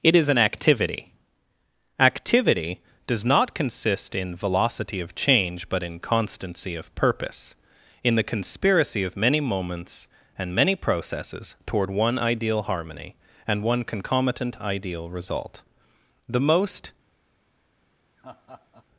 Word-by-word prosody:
It 165 +1 +7
is 160 -4 +6
an 140 -4 +5
activity. 105 -2 +3 0.9
Activity 130 - +3 0.2
does 115 -4 -1
not 135 - +4
consist 115 - -1
in 90 -2 -4
velocity 100 +2 -1
of 90 0 -8
change 90 -10 +3
but 95 -2 -1
in 85 -1 -8
constancy 95 -5 -2
of 80 -1 -10
purpose; - - -1 0.5
in 120 -2 +4
the 110 - +3
conspiracy 120 - +1
of 90 -1 -5
many 125 +9 +3
moments 90 - -3 0.3
and 90 -1 -5
many 195 - +5
processes 85 - -3
toward 95 -2 -1
one 110 +5 +1
ideal 115 -2 0
harmony 80 -5 -7 0.3
and 105 -1 0
one 120 +3 0
concomitant 125 +3 -2
ideal 95 -5 -5
result. 90 0 -6 0.7
The 125 +1 0
most 170 +7 +2
105 Hz, 115 wpm, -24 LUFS, 90-125 Hz, 0.9 s, It